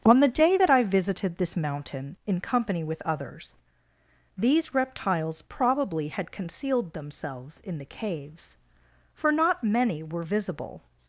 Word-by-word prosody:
On 230 +4 +9
the 285 - +8
day 315 +8 +5
that 380 -3 +5
I 260 -3 +7
visited 190 -2 0
this 180 0 -1
mountain 145 -1 -4
in 195 -4 0
company 200 -6 -1
with 160 +1 -5
others, 155 -4 -5 0.8
these 280 - +2
reptiles 185 -12 -1
probably 245 - 0
had 180 +3 -5
concealed 225 - -3
themselves 145 -3 -9
in 180 -6 -7
the 140 - -10
caves, 160 - -8 0.6
for 305 - +2
not 320 -2 +3
many 220 -7 +2
were 165 +2 -6
visible. 205 +5 -4
190 Hz, 140 wpm, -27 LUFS, 160-250 Hz, 0.8 s, On